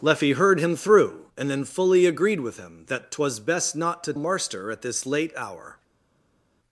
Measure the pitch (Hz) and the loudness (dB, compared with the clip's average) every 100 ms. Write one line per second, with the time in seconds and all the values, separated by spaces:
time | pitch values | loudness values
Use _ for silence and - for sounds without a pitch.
0 | 143 151 147 135 196 175 170 165 185 208 | 4 4 2 4 4 4 0 -2 6 6
1 | 110 - - - 139 139 131 - 185 185 | 6 -2 -18 -8 -4 -4 -6 -2 4 6
2 | 180 147 196 196 117 - 90 82 82 127 | 4 2 0 0 -6 -10 -18 -20 -10 -10
3 | - - 143 113 107 170 - 147 170 170 | -8 -4 -4 -2 -4 -2 -2 -2 -4 -4
4 | - 147 156 185 - 98 101 107 123 - | -8 -6 -4 -4 -6 -8 -10 -8 -6 -6
5 | 131 143 160 135 110 92 104 - _ _ | -4 -4 -4 -8 -12 -12 -18 -20 _ _
6 | _ _ _ _ _ _ _ | _ _ _ _ _ _ _